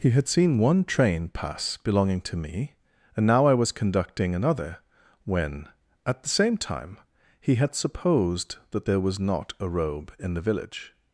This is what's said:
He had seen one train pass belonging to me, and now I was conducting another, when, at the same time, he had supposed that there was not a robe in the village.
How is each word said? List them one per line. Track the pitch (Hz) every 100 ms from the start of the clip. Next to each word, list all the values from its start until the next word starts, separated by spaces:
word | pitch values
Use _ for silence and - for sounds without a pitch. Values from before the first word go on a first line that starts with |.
He | 131
had | 123 -
seen | - 175 123
one | 117 185
train | 180 - 120 82 82
pass | - 76 78 - -
belonging | - 101 98 92
to | -
me, | 85 73 82 143 _ _ _ _
and | - 110
now | 120
I | 143
was | 127 117
conducting | - 104 95 87 - 90
another, | 87 131 139 78 - _ _ _ _
when, | - 92 76 71 76 _ _ _ -
at | 131
the | -
same | - 214 226
time, | - 71 73 104 _ _ _ _
he | -
had | 120 143
supposed | - 147 - 180 151 87 87 - - _
that | 107 -
there | 98
was | 95 95
not | 98 85 - -
a | 95
robe | 85 78 73 78 -
in | 92
the | 85
village. | 101 104 - - - _ _